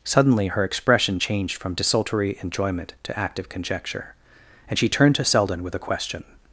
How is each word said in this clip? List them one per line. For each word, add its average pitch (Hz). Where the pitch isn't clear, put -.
Suddenly 123
her 98
expression 101
changed 95
from 92
desultory 101
enjoyment 92
to -
active 95
conjecture, -
and 120
she 120
turned 143
to 139
Selden 98
with 90
a -
question. -